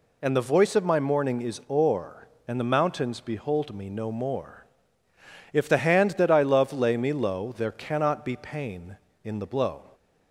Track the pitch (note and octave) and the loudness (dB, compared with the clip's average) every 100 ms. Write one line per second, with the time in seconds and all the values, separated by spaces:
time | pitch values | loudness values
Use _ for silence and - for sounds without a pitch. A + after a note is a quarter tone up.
0 | _ _ C#3 C3+ A#2+ D#3 G3+ G#3+ F3+ D#3+ | _ _ 0 0 2 4 4 2 2 0
1 | C#3 C#3+ C#3 A#2+ A#2+ G#2+ - C#3 D#3 G2+ | 2 0 0 -2 -4 -8 -4 2 2 0
2 | D#2 - - _ - B2 A#2+ C3 F3 - | -4 -16 -20 _ -8 -4 0 2 0 -2
3 | B2 A2+ - G#2+ - D3+ D3 G2+ G2 G2+ | -6 -6 -8 -6 -2 -2 -4 -10 -8 -6
4 | A2 A2+ C3 A#2+ D#2 - _ _ _ _ | -6 -4 -4 -6 -10 -20 _ _ _ _
5 | _ _ - - - D3+ - C#3 D3+ F3+ | _ _ -20 -20 -2 -2 2 2 4 4
6 | G3+ F3 F3 D#3 C#3 C3+ C3+ C#3 A#2+ A#2 | 4 2 4 6 6 4 4 2 0 2
7 | B2+ D3 G#2+ F#2 A2+ A#2 A2 - - D3+ | 0 0 -2 -2 -8 -6 -6 -6 -6 0
8 | D3+ C3 B2 A#2+ - D3+ C3 F#2 F2 F#2+ | 0 0 -6 -8 -8 -8 -8 -10 -14 -18
9 | _ _ A2 G#2+ F#2+ C3 A2+ D2 - _ | _ _ -8 -8 -4 -2 -2 -4 -18 _
10 | _ _ _ | _ _ _